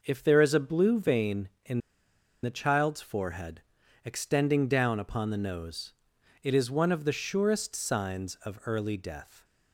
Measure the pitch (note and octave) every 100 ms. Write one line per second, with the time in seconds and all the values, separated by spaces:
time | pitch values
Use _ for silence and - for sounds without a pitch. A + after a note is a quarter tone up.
0 | - C3+ - D3 D3+ D3+ C3+ D#3+ G3+ A#3
1 | F3+ A#2+ G#2+ G2+ F#2+ _ - A#2+ - _
2 | _ _ _ _ A#2+ - D3 C#3+ D3+ D3
3 | - G#2 G2 F2 E2 D#2+ _ _ _ _
4 | A#2+ - - D3 C#3+ C#3+ C3 C3+ B2 G#2+
5 | G2 A#2 G#2+ G#2 G2+ F2+ E2 - - _
6 | _ _ _ _ C#3 C3+ A#2+ C#3+ E3+ E3+
7 | D3 C#3+ - G3 G#3 G#3+ - - - A#2
8 | F#2+ F#2+ F#2+ - G#2+ G2+ - A2 G#2+ G#2
9 | F#2 D2 - - _ _ _